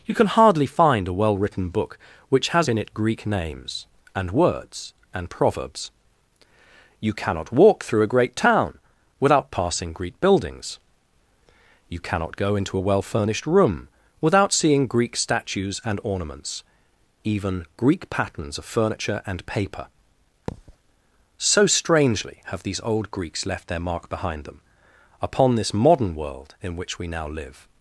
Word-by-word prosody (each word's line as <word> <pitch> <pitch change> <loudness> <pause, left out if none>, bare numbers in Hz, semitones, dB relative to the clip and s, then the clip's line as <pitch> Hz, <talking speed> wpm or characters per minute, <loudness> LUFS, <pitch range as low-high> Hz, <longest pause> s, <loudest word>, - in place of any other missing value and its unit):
You 220 - -4
can 230 0 +5
hardly 210 -8 +6
find 135 - +3
a 95 - -4
well 105 +2 +1
written 95 -2 -3
book 85 - -4 0.3
which 135 -1 +3
has 170 -4 +3
in 115 -2 +1
it 105 - -6
Greek 110 +1 -2
names, 80 -11 -6 0.3
and 95 -3 -5
words, - - -1 0.2
and 90 0 -8
proverbs; - - -3 1.1
you 110 -1 -2
cannot - - -5
walk - - +7
through 110 0 +2
a 110 - -2
great 125 -1 +3
town - - +3 0.4
without - - +4
passing 85 0 -3
Greek 90 +1 -10
buildings; 150 - +1 1.1
you 85 0 -9
cannot 80 -1 -5
go 100 0 -1
into 100 -1 -3
a 95 0 -2
well 100 -1 +3
furnished 105 +3 -2
room 185 +2 +3 0.3
without 195 +6 +5
seeing 140 -4 +4
Greek 120 0 -1
statues 100 -1 -2
and 105 -4 -4
ornaments, 75 -8 -6 0.6
even 100 -4 -3
Greek - - +1
patterns 70 +1 -5
of 80 - -14
furniture 110 -2 -2
and 95 -4 -8
paper; - - -6 1.5
so 205 0 +6
strangely 150 - +3
have - - -10
these 100 - -4
old 110 -3 -3
Greeks 90 -6 -6
left - - -7
their 85 -1 -5
mark 85 -1 -6
behind 75 -2 -6
them - - -17 0.6
upon 130 -3 +3
this 110 - -1
modern 115 - +4
world 70 -2 -11
in 90 -6 -9
which 90 - -8
we 85 - -9
now 80 -2 -7
live. 75 +2 -12
100 Hz, 150 wpm, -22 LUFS, 90-125 Hz, 1.5 s, walk